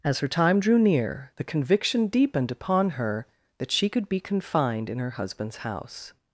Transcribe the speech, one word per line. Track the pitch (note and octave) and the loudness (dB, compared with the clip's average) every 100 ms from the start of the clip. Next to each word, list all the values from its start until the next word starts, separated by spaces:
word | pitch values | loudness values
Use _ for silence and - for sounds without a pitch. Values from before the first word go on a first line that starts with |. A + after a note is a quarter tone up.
As | D3 C3+ | -2 -2
her | C#3 | -2
time | E3 E3+ G3 | 2 4 4
drew | G3+ A#3 | 4 4
near, | G#3+ D3 A2 - C3+ | 6 4 0 -6 -14
the | - | -12
conviction | - D#3 C3 G#3 - A#3+ G#3+ | -4 -2 2 0 2 -2 0
deepened | A#3+ C#4 C#3 A#2+ | 2 2 2 -2
upon | A#2+ - F#3+ G3 | -4 0 2 2
her | B2+ A2 G#2+ - _ _ _ | -2 -4 -4 -8 _ _ _
that | C#3 | -4
she | - G#3 | 0 0
could | B3+ G3+ | -2 -2
be | F#3+ | -4
confined | - G3 - E3 C3 A2+ G#2+ | -2 -4 0 0 0 -2 -4
in | A#2+ | -4
her | B2 | -6
husband's | A#2+ G2 - A2 - | -6 -8 -6 -8 -6
house. | A#2 F#2 - - - _ _ | -8 -8 -10 -16 -20 _ _